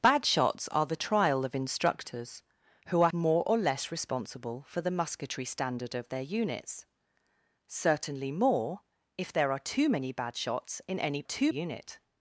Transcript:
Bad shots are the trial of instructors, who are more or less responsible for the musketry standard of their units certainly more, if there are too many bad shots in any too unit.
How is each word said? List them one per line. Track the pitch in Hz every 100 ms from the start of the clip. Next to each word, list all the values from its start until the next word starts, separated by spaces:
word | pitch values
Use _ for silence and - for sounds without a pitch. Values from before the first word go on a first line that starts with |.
Bad | 233 285
shots | - - 131 - -
are | 151
the | 151
trial | 160 - 214 175 135
of | 131
instructors, | 135 135 - - - - 120 120 - _ _ _ _ -
who | 175
are | 170
more | 170 165 160 -
or | 233
less | 170 135 -
responsible | 165 - 127 107 127 120 123 -
for | -
the | 170
musketry | 180 165 - 139 -
standard | 127 - 131 123 123
of | 123 120
their | 131
units | 139 214 208 123 - - - _ _ _ _ _ _ _ _
certainly | - 175 151 - 139 135
more, | 151 262 156 113 190 _ _ _ -
if | 185
there | 165 143
are | 135
too | - - 302
many | 170 131
bad | 127 120 -
shots | - 117 - - -
in | 190
any | 151 143
too | - - 285
unit. | - 175 101 - - _ _